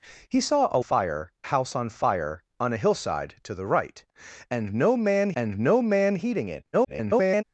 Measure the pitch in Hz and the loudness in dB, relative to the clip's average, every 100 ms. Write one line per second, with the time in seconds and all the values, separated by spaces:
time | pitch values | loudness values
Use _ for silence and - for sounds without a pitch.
0 | - - - 254 247 285 262 127 - 123 | -20 -20 -2 -2 2 2 4 2 2 0
1 | 92 76 80 _ - 139 131 127 117 - | 0 -4 -8 _ -2 -2 0 -4 -6 -2
2 | 127 95 76 78 _ _ 120 110 185 196 | 0 0 -4 -8 _ _ -2 0 0 0
3 | - 78 73 - - 92 98 156 80 - | -2 -4 -6 -14 -12 -8 0 0 -2 -14
4 | _ _ - - - 120 104 110 175 247 | _ _ -20 -20 -8 -6 -4 0 2 2
5 | 208 - - 143 113 101 123 233 233 196 | 2 2 0 -2 -4 0 2 2 2 2
6 | 196 196 233 214 104 73 - 190 262 - | 2 0 -2 -4 -6 -8 -2 0 0 -2
7 | 220 220 190 196 220 | 0 2 2 0 0